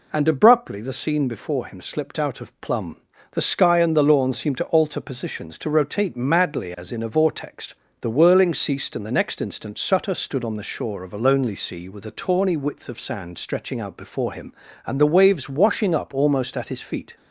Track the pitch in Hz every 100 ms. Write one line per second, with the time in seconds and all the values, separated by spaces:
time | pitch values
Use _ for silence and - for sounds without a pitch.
0 | _ 151 147 135 214 240 - 104 120 -
1 | - 151 135 113 - 139 - 92 - -
2 | 143 - 147 - 117 _ - 120 87 -
3 | _ _ _ - - - 175 175 170 156
4 | 143 147 131 120 151 131 - 160 156 147
5 | - 127 170 - 80 80 156 151 147 -
6 | 190 123 127 170 175 139 92 87 87 117
7 | 113 151 156 - - - - - _ _
8 | 117 117 170 185 180 - - 139 - 113
9 | 104 135 202 - 107 - 107 104 - 190
10 | - 180 - 135 117 107 101 - 120 101
11 | 92 101 123 139 123 98 - 87 90 101
12 | 107 - - 180 196 160 139 139 - 117
13 | - 110 87 87 - 135 - 123 101 -
14 | - - 120 95 - _ - - - 135
15 | 151 175 196 175 - 135 208 - 202 160
16 | - 135 147 139 123 131 117 127 - 135
17 | - - _